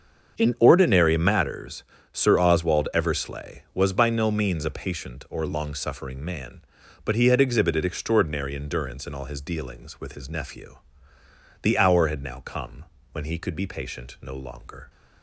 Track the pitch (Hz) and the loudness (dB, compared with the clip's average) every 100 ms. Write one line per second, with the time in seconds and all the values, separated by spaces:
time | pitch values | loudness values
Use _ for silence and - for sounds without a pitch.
0 | _ _ _ - 117 120 120 175 165 92 | _ _ _ 0 0 6 8 8 6 6
1 | 82 80 90 104 69 52 53 - _ _ | 6 4 2 2 -2 -6 -12 -14 _ _
2 | _ - 107 90 90 85 82 76 71 82 | _ 0 4 6 6 4 4 0 2 0
3 | 78 76 - 53 - - _ - 98 95 | 0 -4 -6 -10 -12 -18 _ 0 2 4
4 | 117 117 110 107 104 82 78 - 98 87 | 2 2 0 2 0 0 -2 -4 -6 -6
5 | 67 64 - 80 76 76 76 71 76 69 | -8 -14 -8 -4 -2 -2 -4 -6 -8 -6
6 | 65 65 78 78 62 - _ _ - - | -10 -8 -8 -8 -10 -16 _ _ -20 -10
7 | - 110 123 127 135 120 87 80 76 - | -4 2 4 6 4 4 2 2 -2 -4
8 | - 113 82 73 69 69 73 80 69 64 | 2 2 2 -2 -4 -6 -4 -4 -4 -8
9 | 73 71 67 71 71 82 65 58 60 - | -10 -8 -8 -8 -6 -6 -6 -12 -16 -12
10 | 67 - 65 80 67 - 50 - _ - | -12 -10 -8 -8 -8 -12 -16 -20 _ -20
11 | - _ _ _ _ - 110 107 95 90 | -20 _ _ _ _ -2 0 4 4 4
12 | 78 73 67 62 - 78 60 58 - _ | 2 -2 -8 -12 -10 -10 -10 -12 -18 _
13 | _ - 73 82 - 78 95 - 62 - | _ -8 -4 -4 -4 -4 -6 -6 -10 -10
14 | 60 - 65 67 65 58 - - - _ | -14 -14 -12 -10 -10 -12 -16 -18 -20 _
15 | _ _ | _ _